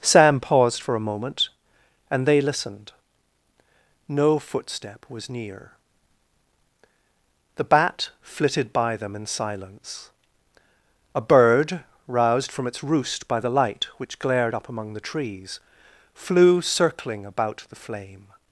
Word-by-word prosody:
Sam 150 -3 +8
paused 125 -2 +3
for - - -3
a 110 -1 -4
moment, 105 -1 -2 0.6
and 130 -1 -1
they 150 -1 +6
listened. 115 -8 -5 1.1
No 150 +1 +2
footstep - - -9
was 110 +2 -12
near. 110 -6 -12 1.9
The - - -3
bat - - +3
flitted - - -2
by 115 -1 0
them 105 -2 -10
in 105 +1 -12
silence; 105 -2 -8 1.1
a - - -1
bird, 130 +10 +5 0.3
roused 120 +1 +1
from 135 - -7
its 125 - -7
roost 145 -2 -2
by 115 -3 -2
the 125 - -3
light 130 -6 0
which - - -11
glared 125 -3 0
up 115 - -8
among 110 -4 -10
the 105 - -10
trees, 100 -12 -8 0.6
flew 180 -1 +5
circling 115 - -1
about 105 +2 -5
the - - -20
flame. 100 -2 -14
120 Hz, 125 wpm, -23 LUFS, 105-140 Hz, 1.9 s, Sam